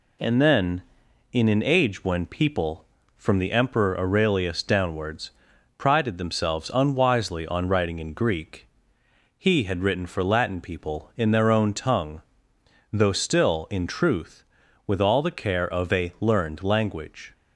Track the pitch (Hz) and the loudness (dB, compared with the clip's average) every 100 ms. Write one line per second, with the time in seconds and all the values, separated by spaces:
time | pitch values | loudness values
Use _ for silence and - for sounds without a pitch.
0 | _ _ 113 120 151 127 90 90 - _ | _ _ 0 4 4 4 2 -4 -8 _
1 | _ _ _ 127 110 107 113 180 127 98 | _ _ _ 2 4 4 2 2 2 -2
2 | 95 87 85 - 151 147 80 80 _ _ | -2 -2 -4 -2 -2 0 -4 -6 _ _
3 | _ _ - 98 92 113 127 117 101 87 | _ _ 0 0 2 0 0 0 0 0
4 | 92 104 110 98 87 - - 101 92 78 | 0 2 2 2 -2 -4 0 0 0 -4
5 | 78 78 - _ _ _ _ _ 139 151 | -8 -10 -16 _ _ _ _ _ 0 2
6 | 131 90 87 - 82 80 - 127 143 131 | 0 -6 -6 -4 -2 -4 -2 0 2 2
7 | 127 120 101 82 82 87 90 92 85 82 | 2 2 -2 -6 -4 -2 0 0 0 -6
8 | 80 78 117 87 76 - _ _ _ _ | -10 -2 -2 -2 -6 -20 _ _ _ _
9 | _ _ _ _ 190 170 95 90 98 90 | _ _ _ _ 2 2 0 0 0 -2
10 | 90 - 92 110 113 92 - 82 78 76 | -4 -2 0 2 0 -4 -10 -10 -8 -8
11 | - - 110 110 110 110 107 101 131 113 | -10 -2 2 4 4 4 2 -2 -2 -2
12 | 76 80 _ _ _ _ _ _ _ 104 | -2 -12 _ _ _ _ _ _ _ 2
13 | 101 92 - 170 131 80 80 98 90 - | 2 2 0 2 2 0 -2 -4 -4 0
14 | 175 95 - - _ _ _ _ - 92 | 0 0 -6 -20 _ _ _ _ -4 0
15 | 98 127 165 - 107 90 87 90 90 92 | 2 2 0 -6 -4 -2 -2 -4 0 -2
16 | 87 - 107 107 80 78 95 107 107 82 | -2 -4 0 0 -2 -6 -2 0 0 -6
17 | 76 - - _ _ | -14 -18 -20 _ _